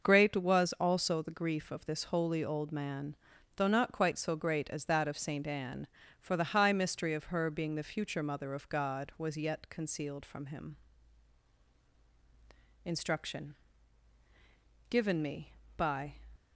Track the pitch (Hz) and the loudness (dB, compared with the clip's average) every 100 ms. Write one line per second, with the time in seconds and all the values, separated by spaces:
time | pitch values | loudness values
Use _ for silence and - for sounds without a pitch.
0 | - 202 208 202 180 185 180 - 180 180 | 8 8 8 4 4 4 4 2 2 2
1 | - 165 160 160 165 156 - 151 - 156 | 2 -2 -2 -4 -2 -2 -4 -8 -4 -6
2 | - 175 170 165 135 151 151 151 143 139 | -2 0 0 0 0 -2 -4 -4 -4 -6
3 | 143 143 - - _ - 196 220 247 - | -8 -10 -20 -20 _ 0 4 4 2 2
4 | 180 - - 160 165 156 - 151 - 160 | 2 2 -4 -2 0 0 -2 -6 0 2
5 | 147 147 - 147 147 143 127 135 143 - | 2 -4 -4 -4 -4 -4 -6 -8 -10 -16
6 | - - - 175 160 214 202 202 185 - | -20 -20 -2 0 2 4 4 4 0 0
7 | 165 156 - 175 160 156 156 151 151 - | -2 -2 -2 -2 0 -2 -2 -2 -4 -4
8 | 208 170 147 143 139 139 - 151 139 135 | -2 -2 -2 -4 -6 -8 -2 -2 0 -2
9 | 139 - 160 151 156 156 - - 156 - | -6 -6 -6 -2 -4 -4 -8 -8 -6 -4
10 | 147 143 - - 139 143 - 147 - - | -6 -6 -10 -10 -8 -10 -12 -14 -20 -20
11 | - - _ _ _ _ _ _ _ _ | -20 -20 _ _ _ _ _ _ _ _
12 | _ _ - - - - - _ 180 165 | _ _ -20 -20 -20 -20 -20 _ -6 -4
13 | - 160 - 139 147 143 _ _ _ _ | 0 -2 -2 -8 -10 -16 _ _ _ _
14 | - _ _ - - _ _ _ - 240 | -20 _ _ -20 -20 _ _ _ 0 2
15 | 208 170 147 143 156 - - - 160 135 | 4 0 0 -6 -12 -20 -18 -2 0 0
16 | 147 - - - _ | -6 -12 -20 -20 _